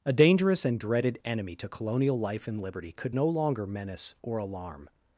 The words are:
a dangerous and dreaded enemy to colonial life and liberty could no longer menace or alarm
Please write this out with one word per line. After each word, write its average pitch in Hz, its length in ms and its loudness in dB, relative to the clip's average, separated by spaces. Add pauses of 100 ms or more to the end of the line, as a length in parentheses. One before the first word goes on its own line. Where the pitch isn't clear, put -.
a 139 100 0
dangerous 180 520 6
and 120 140 2
dreaded 120 440 0
enemy 107 340 -4
to - 120 -8
colonial 127 480 0
life 107 300 -4
and 107 120 -4
liberty 92 320 -8
could 123 240 -8
no 135 140 2
longer 151 400 0
menace 98 540 -8
or 117 160 -6
alarm 90 520 -8 (300)